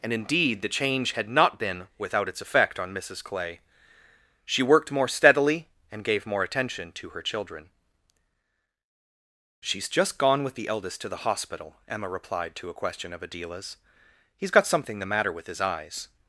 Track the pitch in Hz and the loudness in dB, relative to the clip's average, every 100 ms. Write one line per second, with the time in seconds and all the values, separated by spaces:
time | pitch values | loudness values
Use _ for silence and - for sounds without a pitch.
0 | 117 113 110 165 156 104 104 - 135 131 | -2 -4 0 2 2 0 -2 0 0 0
1 | 120 - 107 135 - - 104 90 90 - | 0 -2 0 4 4 2 -4 -4 -10 -8
2 | 98 107 95 - - 139 110 - 92 95 | -2 0 0 -6 0 4 4 0 -6 -8
3 | - 95 - 95 85 85 _ _ - - | -10 -14 -8 -6 -6 -10 _ _ -20 -20
4 | - _ _ _ - - 127 156 - 143 | -20 _ _ _ -4 0 6 6 6 0
5 | 131 - 147 139 143 160 160 _ _ 107 | 0 8 8 8 4 0 -6 _ _ -6
6 | 104 104 107 101 92 139 127 - 85 - | 0 0 0 -2 0 -2 -4 -6 -10 -12
7 | 90 87 - 107 98 78 80 _ _ _ | -10 -8 -6 -6 -6 -12 -14 _ _ _
8 | _ _ _ _ _ _ _ _ _ _ | _ _ _ _ _ _ _ _ _ _
9 | _ _ _ _ _ _ - 101 - 160 | _ _ _ _ _ _ -6 -6 0 0
10 | 190 - 135 139 139 123 - 107 92 - | 0 2 2 4 0 -4 -4 -4 -4 -8
11 | 104 92 117 101 - 80 78 _ - 107 | -8 -4 -2 -2 -4 -10 -12 _ -10 -8
12 | 98 92 - 90 85 - 90 - 92 - | -6 -6 -6 -6 -4 -8 -12 -6 -6 -6
13 | 87 87 87 87 85 87 - - _ _ | -12 -12 -12 -10 -8 -10 -12 -16 _ _
14 | _ _ _ _ 190 208 - 156 131 104 | _ _ _ _ 4 4 6 0 0 -6
15 | 95 107 101 82 82 87 95 82 78 - | -2 0 0 -2 -8 -2 -2 -2 -8 -12
16 | - _ | -12 _